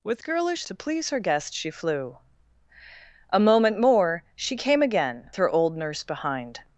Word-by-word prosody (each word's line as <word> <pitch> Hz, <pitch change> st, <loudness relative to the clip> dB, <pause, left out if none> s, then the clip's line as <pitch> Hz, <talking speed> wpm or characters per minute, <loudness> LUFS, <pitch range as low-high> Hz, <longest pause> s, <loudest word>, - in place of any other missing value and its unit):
With 230 Hz, +2 st, -5 dB
girlish 340 Hz, +1 st, -2 dB
To 195 Hz, -, -10 dB
please 310 Hz, +7 st, -4 dB
her 270 Hz, -3 st, -2 dB
guest 150 Hz, -7 st, -1 dB
she 160 Hz, -, -4 dB
flew. 145 Hz, -6 st, -5 dB, 1.1 s
A 190 Hz, -, +4 dB
moment 220 Hz, 0 st, +5 dB
more 195 Hz, -9 st, +4 dB
She 260 Hz, -, -4 dB
came 285 Hz, +5 st, +2 dB
again, 130 Hz, -, 0 dB
her 185 Hz, -2 st, +3 dB
old 165 Hz, 0 st, +1 dB
nurse 155 Hz, -1 st, -5 dB
behind. 135 Hz, -6 st, -6 dB
190 Hz, 160 wpm, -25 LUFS, 155-255 Hz, 1.1 s, moment